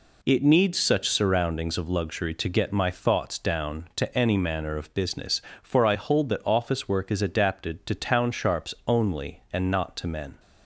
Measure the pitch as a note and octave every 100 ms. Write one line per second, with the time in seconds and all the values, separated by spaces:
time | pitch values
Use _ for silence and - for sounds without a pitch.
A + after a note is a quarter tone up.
0 | _ _ - C3 C#3+ D#3+ F#3+ - - G2+
1 | - - G2+ F#2 E2+ D#2+ E2 F2+ E2 F2
2 | D#2+ - E2 D#2+ F#2 G#2+ F#2+ G2+ F2+ -
3 | - G2 - - G2+ E2 D2+ D#2 E2+ -
4 | B2+ B2+ A#2 G2+ E2+ D#2+ D#2 D#2 D2 -
5 | F2+ - - - - - - C3 A2+ G2+
6 | - D3 C#3+ G#2 - A2+ - C3 - G2
7 | - G2 G2 G#2+ G2+ - E2+ D#2+ - F#2
8 | - A#2+ A#2+ - G#2 E2 - - - A#2+
9 | G#2+ D2+ C#2+ - _ F#2 F#2 F#2+ F2 -
10 | F2+ D#2+ C#2 - _ _